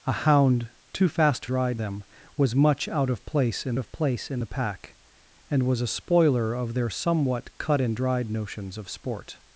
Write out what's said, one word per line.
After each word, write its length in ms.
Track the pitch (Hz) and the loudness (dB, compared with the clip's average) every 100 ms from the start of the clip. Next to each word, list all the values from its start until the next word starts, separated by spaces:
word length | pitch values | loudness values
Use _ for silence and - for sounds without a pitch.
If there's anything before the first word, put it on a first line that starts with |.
| - | -2
A 40 | |
Hound 580 | 120 156 147 135 123 117 _ _ | 0 4 6 6 2 -2 _ _
too 140 | - 180 | 0 0
fast 380 | - 151 131 - | 4 2 0 -2
dried 340 | 127 127 | -2 0
them 280 | 117 107 101 - - - - | -2 -4 -6 -12 -20 -14 -2
was 180 | 135 | 2
much 340 | 123 151 143 - | 4 4 2 -2
out 220 | 165 131 | -2 0
of 160 | 117 - | -2 -2
place 400 | 151 123 - 135 | 0 0 -2 -4
in 100 | 123 | -4
of 160 | 120 | -6
place 380 | - 151 120 - | -2 -2 -2 -4
in 100 | 127 | -6
the 60 | 117 | -4
pack, 500 | - 113 98 - - _ _ _ _ _ | -4 -4 -6 -16 -20 _ _ _ _ _
and 140 | 139 | 0
was 180 | 127 123 | 2 0
a 60 | 120 | -2
spoiler 640 | - - 175 165 123 113 | -6 2 4 4 4 0
of 200 | 120 117 | -2 -4
their 160 | 117 117 | -2 -2
somewhat 600 | - 170 165 135 123 - _ | -2 -2 0 0 -2 -6 _
cut 240 | - 143 | -2 0
and 140 | 123 110 | 2 0
dried 340 | 127 127 113 | 0 0 -2
notions 480 | 110 104 - 98 101 | -4 -4 -8 -8 -10
of 100 | 101 | -12
sport. 500 | - 131 101 - - _ | -10 -6 -8 -10 -20 _